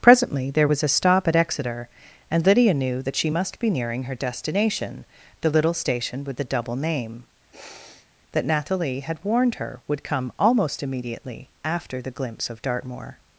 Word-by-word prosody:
Presently 240 - +7
there 150 +2 +4
was 145 -1 +2
a 150 - +2
stop 185 +5 +4
at 165 - +3
Exeter, 125 -8 0 0.4
and 165 0 +2
Lydia 210 0 +7
knew 130 -2 -1
that 135 +1 -4
she 155 - +2
must 175 +5 -2
be 230 -3 +1
nearing 120 -4 -2
her 130 +1 -6
destination, 155 - -2 0.4
the 160 - +3
little 160 +2 +3
station 130 -5 -2
with 135 -3 -7
the - - -1
double 120 -2 -3
name, 125 -5 -4 1.1
that - - 0
Nathalie 155 -3 -1
had 165 +4 -7
warned 240 +3 +2
her 130 -3 -8
would 145 -1 -3
come 130 -4 -3
almost 205 - +3
immediately 125 -1 -7
after 155 -5 -3
the 130 +1 -8
glimpse 125 -3 -5
of 115 -1 -11
Dartmoor. 125 -1 -6
140 Hz, 170 wpm, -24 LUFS, 125-165 Hz, 1.1 s, Presently